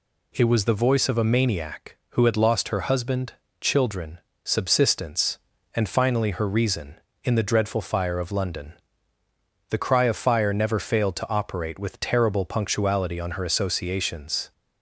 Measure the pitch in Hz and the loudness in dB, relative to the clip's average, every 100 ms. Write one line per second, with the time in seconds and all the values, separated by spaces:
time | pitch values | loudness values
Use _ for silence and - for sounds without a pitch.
0 | _ _ _ - 120 117 101 104 120 135 | _ _ _ 0 2 4 2 2 2 2
1 | - 113 113 123 131 92 78 - - - | 2 2 2 2 2 0 -4 -10 -16 -20
2 | _ - 120 104 110 117 - 101 - 135 | _ 2 4 4 2 2 -2 -4 0 -2
3 | 120 127 127 _ _ _ - 143 123 98 | 0 -4 -4 _ _ _ -2 2 0 -2
4 | 80 85 _ _ - - 95 - 139 - | -8 -12 _ _ -4 -4 0 2 2 2
5 | 80 78 - - _ _ _ - 107 - | -4 -4 -4 -6 _ _ _ -2 0 2
6 | 127 117 110 92 104 107 113 87 69 - | 2 2 0 0 0 2 0 -2 -8 -18
7 | _ _ - 117 104 113 107 113 - 98 | _ _ 0 0 2 2 2 -4 -2 -2
8 | 90 90 87 101 95 80 73 - _ _ | 0 -2 -2 -2 -2 -6 -12 -18 _ _
9 | _ _ _ _ _ _ _ 110 - 127 | _ _ _ _ _ _ _ -4 2 4
10 | 123 107 - 117 104 101 107 110 - 113 | 4 2 2 2 2 0 0 0 0 0
11 | 101 90 - 107 101 92 80 82 98 - | 0 -2 -2 -2 -2 -6 -6 -6 -8 -6
12 | - 123 113 98 92 110 101 - 101 98 | -2 2 2 0 -2 -2 -2 0 2 2
13 | 90 87 87 85 90 - 95 - 90 95 | -2 -4 -6 -4 -4 -2 -2 -2 -4 -4
14 | - 82 73 - - _ _ _ | -4 -8 -6 -8 -8 _ _ _